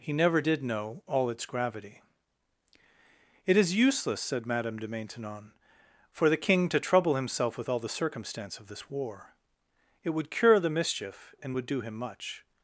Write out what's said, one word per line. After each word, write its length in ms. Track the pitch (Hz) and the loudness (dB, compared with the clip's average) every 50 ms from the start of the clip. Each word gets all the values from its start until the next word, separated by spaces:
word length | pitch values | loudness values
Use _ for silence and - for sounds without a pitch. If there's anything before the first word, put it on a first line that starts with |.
| - | -4
He 100 | - 147 | -4 2
never 280 | 147 165 175 165 160 | 4 4 4 4 4
did 220 | 143 160 160 139 135 | 4 2 0 0 0
know 400 | 120 113 107 107 107 117 185 _ | -2 -2 -2 -4 -6 -10 -12 _
all 240 | - 151 135 127 120 | -2 0 0 2 0
its 160 | 117 117 - | -2 -6 -8
gravity. 560 | - - 123 123 123 107 107 101 101 107 - _ _ _ _ _ _ _ _ _ _ _ _ _ _ _ - _ _ _ _ _ _ _ _ _ _ _ _ _ | -6 -2 -2 -2 -2 -4 -8 -14 -14 -18 -20 _ _ _ _ _ _ _ _ _ _ _ _ _ _ _ -20 _ _ _ _ _ _ _ _ _ _ _ _ _
"It 100 | - 185 | 4 4
is 200 | 208 202 165 180 | 4 4 4 4
useless," 440 | 214 247 269 269 - - 135 107 - | 4 4 4 4 2 -2 -2 -4 -4
said 280 | - - 139 123 110 | -4 -4 -4 -4 -2
Madame 320 | 120 120 120 113 113 110 110 | -2 -2 -2 -2 -4 -4 -6
de 80 | 110 | -6
Maintenon, 680 | 107 113 113 110 107 - 120 110 104 107 104 107 107 _ _ _ _ _ _ _ _ _ _ _ _ | -6 -6 -8 -8 -8 -10 -10 -10 -10 -10 -12 -16 -20 _ _ _ _ _ _ _ _ _ _ _ _
"for 160 | _ - 170 | _ 2 4
the 100 | 156 156 | 4 4
king 320 | 156 - - 190 180 180 180 | 4 4 4 4 4 4 2
to 100 | - 220 | 0 0
trouble 340 | - - - 185 170 170 139 | 2 4 4 4 4 4 0
himself 420 | 135 131 117 - - 127 117 - | 0 -2 -4 -2 -2 -2 -2 -2
with 140 | - 113 - | -4 -4 -2
all 100 | 127 120 | -2 -2
the 80 | 110 | -2
circumstance 720 | - - - 165 156 - 127 104 - - 117 104 98 - - | -6 -4 -4 -4 -4 -4 -8 -10 -8 -8 -10 -10 -10 -12 -14
of 60 | 107 | -14
this 240 | 98 104 - - - | -14 -14 -14 -12 -10
war; 460 | 135 139 135 117 101 95 - - _ _ _ _ _ _ _ _ _ _ _ _ _ _ _ | -8 -6 -6 -6 -8 -12 -18 -20 _ _ _ _ _ _ _ _ _ _ _ _ _ _ _
it 60 | 170 | -4
would 220 | 156 160 151 - | -4 -4 -4 -4
cure 280 | - - 233 233 220 202 | -2 4 8 8 8 8
the 120 | 170 160 | 6 2
mischief, 640 | 156 160 165 - - - 104 98 - - - - - _ - | 0 0 -2 -2 -4 -6 -8 -10 -10 -14 -20 -20 -20 _ -10
and 120 | 135 127 | -4 -4
would 120 | 131 123 | -4 -2
do 160 | - 143 131 | -2 -4 -4
him 140 | 110 113 107 | -4 -6 -8
much." 500 | 110 123 113 98 _ - - - - _ _ _ _ | -8 -8 -10 -10 _ -12 -12 -12 -12 _ _ _ _